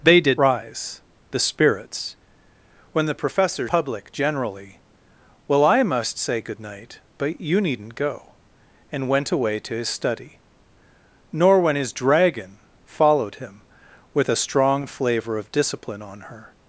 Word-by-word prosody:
They 165 +3 +10
did 140 -6 +2
rise 130 -5 0 0.3
(the - - -4
spirits) - - +1 0.8
when 155 -1 +1
the 150 -1 -4
Professor 190 -2 0
public 165 -6 -2
generally, 120 - -4 0.7
"Well, 145 +1 +5
I 245 +12 +6
must 125 - -1
say 115 - -2
good 110 - -10
night, 105 +2 -15 0.2
but 145 +4 -4
you 175 +3 +1
needn't 120 - -3
go," 145 +1 -5 0.6
and 135 -3 -4
went 140 +1 +1
away 105 0 0
to - - -10
his 115 0 -3
study; - - -4 0.9
nor 190 +4 +6
when 160 -5 +3
his 135 -5 -2
Dragon 135 - +2 0.2
followed 150 -9 +2
him, 100 +1 -15 0.5
with - - +1
a - - +2
strong 135 0 +2
flavour 115 -4 -2
of 105 0 -9
discipline 140 -7 -2
on 100 -1 -15
her. - - -18
135 Hz, 145 wpm, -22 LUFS, 110-155 Hz, 0.9 s, They